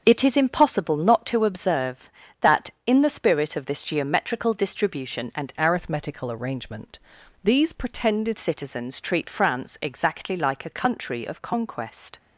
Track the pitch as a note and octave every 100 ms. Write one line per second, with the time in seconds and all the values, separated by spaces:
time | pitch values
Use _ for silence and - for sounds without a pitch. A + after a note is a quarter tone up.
0 | - A#3 C4+ C#4+ C4 - D4+ - E3 D3+
1 | F3+ A#3 - A#3 G#3+ F#3 F#3+ D3+ B2+ B2+
2 | - _ - _ - D3+ - _ - C4
3 | D4 - A3 D3+ D3+ D3+ C3+ C#3+ - D3+
4 | C#3 E3 - A3+ A#3 G3+ G3 - G3+ C#3+
5 | C3 - A#2+ - C#3 - D#3+ F3 - D3+
6 | D3+ - B2 A#2 B2 C3+ - G#2+ - -
7 | _ - - _ F#3 C4 D#4+ - B3 -
8 | A#3 G#3+ A3 G#3+ - D#3 C#3 A#2+ A#2+ -
9 | - E3+ - - F#3+ B2+ - - C#3+ -
10 | D#3+ - - F#3 C#3+ C3+ E3 - D#3 -
11 | - A#2+ - - - A#3 A3+ - A2+ -
12 | - - _